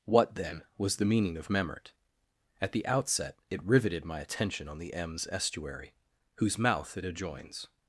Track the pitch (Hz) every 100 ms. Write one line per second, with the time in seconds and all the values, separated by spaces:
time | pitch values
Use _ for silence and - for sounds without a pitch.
0 | - 117 - 104 90 85 - - 98 -
1 | 104 113 98 80 - 101 85 - - _
2 | _ _ _ _ _ _ 101 110 - 139
3 | 135 - 76 - _ 95 90 127 110 85
4 | 82 78 73 - 104 - 73 76 85 85
5 | 85 80 - 92 - - 73 69 - _
6 | _ _ _ - 107 101 120 87 76 98
7 | 90 85 90 76 78 - - _